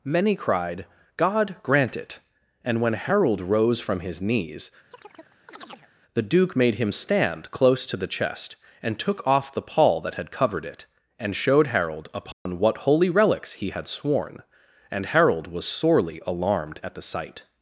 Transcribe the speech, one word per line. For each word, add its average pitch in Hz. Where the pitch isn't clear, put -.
Many 180
cried, 90
"God 202
grant 131
it!" -
and 113
when 117
Harold 120
rose 110
from 95
his 85
knees, 90
the -
Duke 175
made 120
him 104
stand 95
close 131
to 110
the 92
chest, -
and 110
took 196
off 135
the 104
pall 104
that 85
had 85
covered 98
it, -
and 101
showed 143
Harold 82
upon -
what 104
holy 160
relics 175
he 95
had 82
sworn; -
and 98
Harold 123
was 85
sorely 101
alarmed 90
at 92
the 76
sight. -